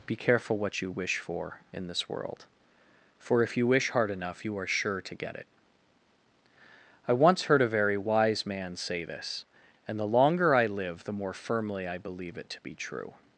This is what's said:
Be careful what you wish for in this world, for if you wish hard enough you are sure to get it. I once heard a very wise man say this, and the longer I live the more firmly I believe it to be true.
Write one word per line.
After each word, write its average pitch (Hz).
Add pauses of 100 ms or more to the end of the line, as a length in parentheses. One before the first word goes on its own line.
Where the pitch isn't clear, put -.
Be 117
careful 117
what 101
you 92
wish 92
for 82 (140)
in 92
this 87
world, - (720)
for 120
if 110
you 120
wish 127
hard 110
enough 90
you 107
are 95
sure 98
to -
get 80
it. - (1600)
I 123
once 160
heard 139
a 120
very 104
wise 110
man 95
say 87
this, - (420)
and 107
the 107
longer 143
I 117
live 95
the 110
more 98
firmly 104
I 87
believe 90
it -
to -
be 78
true. 58 (240)